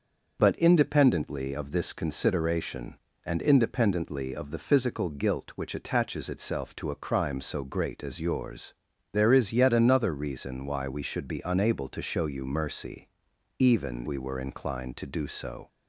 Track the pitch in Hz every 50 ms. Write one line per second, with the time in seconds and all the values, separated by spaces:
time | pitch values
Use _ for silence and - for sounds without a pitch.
0 | _ _ _ _ _ _ _ - 110 101 - - 165 170 180 156 143 - - 147
1 | 143 131 - 82 71 - 71 69 67 67 69 71 73 71 73 87 82 - - -
2 | 87 80 - - - 113 87 85 80 82 85 82 - - - 65 58 55 55 _
3 | _ _ _ _ _ 87 85 82 - - 139 131 117 - - - 117 104 87 87
4 | 80 - 78 71 67 65 65 76 78 73 78 78 - - 147 135 120 123 - -
5 | 101 85 73 71 104 107 90 69 - - - - 85 - - 69 _ - - 123
6 | 117 - - 78 69 - 71 - - - 82 71 67 - - - - 76 73 _
7 | - - 117 101 85 73 67 67 - - - 73 67 69 - 92 85 71 58 -
8 | 71 71 64 82 80 85 80 67 60 57 58 58 - - _ _ _ _ _ _
9 | _ _ - 104 107 113 131 135 113 101 113 120 123 131 117 117 117 123 131 131
10 | 120 92 76 69 73 73 67 65 - 67 65 65 67 69 69 69 67 67 65 73
11 | 71 - - 82 71 65 80 69 - 87 90 90 101 117 107 - 67 67 - 82
12 | 80 - - 92 82 76 69 67 65 67 71 80 78 73 - - - 69 53 -
13 | - _ _ _ _ _ _ _ _ _ _ _ 131 127 120 90 71 65 60 60
14 | 60 69 71 67 64 65 65 65 65 67 - - - 78 65 62 65 64 64 -
15 | - 69 69 82 73 71 - - - 64 60 53 50 _ _ _ _